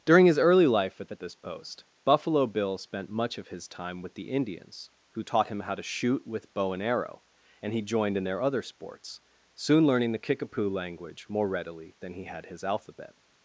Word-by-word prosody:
During 175 +3 +10
his 170 -4 +7
early 180 +1 +8
life 95 -5 +2
at - - -12
at - - -12
this - - -11
post - - -12 0.2
Buffalo 150 -2 +4
Bill 100 -4 -2
spent 95 0 -9
much 115 +2 -3
of - - -12
his 90 0 -12
time 90 0 -10
with 90 - -13
the - - -11
Indians, 135 -4 -5 0.2
who 110 - -7
taught 110 -1 +1
him 105 -3 -7
how 100 -1 -5
to - - -11
shoot 125 +2 -2
with 110 -1 -9
bow 95 -2 -1
and 95 +2 -6
arrow, 120 +2 -2 0.4
and 105 +1 -5
he 115 - -1
joined 105 -1 -1
in 95 - -2
their 95 +5 -3
other 135 0 +1
sports, - - -14 0.3
soon 155 +1 +5
learning 125 -4 +3
the 110 - -3
Kickapoo 115 -7 -3
language 90 -3 -8
more 105 0 0
readily 85 -4 -7
than 90 -2 -12
he 95 0 -12
had - - -12
his - - -13
alphabet. - - -6
105 Hz, 210 wpm, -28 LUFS, 95-125 Hz, 0.4 s, During